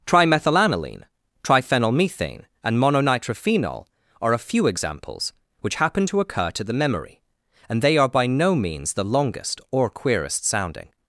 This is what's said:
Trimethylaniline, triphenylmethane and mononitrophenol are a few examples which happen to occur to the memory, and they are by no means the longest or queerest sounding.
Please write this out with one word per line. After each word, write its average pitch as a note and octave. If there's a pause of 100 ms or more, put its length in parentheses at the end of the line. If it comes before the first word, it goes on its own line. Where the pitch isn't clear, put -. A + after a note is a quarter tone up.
Trimethylaniline, D#3 (400)
triphenylmethane B2+ (200)
and A2+
mononitrophenol C3+ (360)
are A#2
a A#2+
few G#3+
examples D#2 (280)
which -
happen G3
to G3
occur F#2+
to -
the A2
memory, B2 (460)
and A#2
they D3+
are C3+
by B2+
no D3+
means E2
the G2
longest B2 (100)
or C3
queerest G2
sounding. F2+ (180)